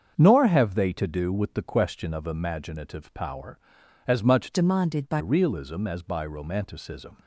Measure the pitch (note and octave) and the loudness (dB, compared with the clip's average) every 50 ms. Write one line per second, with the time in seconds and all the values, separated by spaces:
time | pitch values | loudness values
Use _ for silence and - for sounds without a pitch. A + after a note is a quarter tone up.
0 | _ _ _ - D3+ F#3+ A#3 C#4 C#4+ G#3+ E3+ D3 A#2+ G#2 F#2 G#2+ G2 F#2 F2+ - | _ _ _ 6 8 8 8 8 6 6 4 4 4 2 2 0 0 0 0 -2
1 | G2+ E2+ D#2 F2+ F2+ F2+ F#2 G2+ G#2 - _ - F#2 - - A2+ G#2 - - - | -4 -2 -2 -2 -2 0 0 -2 -2 -2 _ -8 -8 0 0 0 0 0 -2 -8
2 | - E2 D#2+ D#2 D2+ E2 D#2+ D#2+ E2+ E2+ E2 D2+ C#2+ - D#2 D#2 D2 - - D#2+ | -6 -6 -6 -6 -6 -6 -6 -4 -4 -4 -4 -6 -8 -10 -10 -10 -10 -10 -12 -14
3 | D2 - _ - E2+ C#2+ C2+ - - - - _ _ _ _ _ _ _ _ _ | -14 -14 _ -8 -8 -8 -8 -12 -14 -16 -18 _ _ _ _ _ _ _ _ _
4 | _ - B2 A#2 G2 B2 B2+ B2 - - - F#3+ E3+ F3+ F#3+ F#3+ F3+ E3 D#3+ D3+ | _ -2 -2 2 4 4 4 4 2 -2 0 0 2 2 2 2 0 0 -2 -4
5 | C#3 _ D#3+ D3+ D#2+ F2+ C3+ F3+ F#3 D#3 G2+ D2+ C#2 D2 E2 F2+ G#2+ G2 E2+ F2+ | -4 _ -4 -4 0 0 2 2 2 0 -2 -4 -8 -8 -6 -6 -4 -4 -4 -6
6 | - - F2+ D#2+ D#2 D#2 D2+ D2 D2 D#2+ F2+ G#2 F2+ - - D#2+ - - D#2 D2 | -6 -6 -6 -6 -6 -6 -8 -10 -8 -4 -4 -4 -4 -6 -10 -14 -12 -12 -12 -12
7 | - - - _ _ | -14 -18 -20 _ _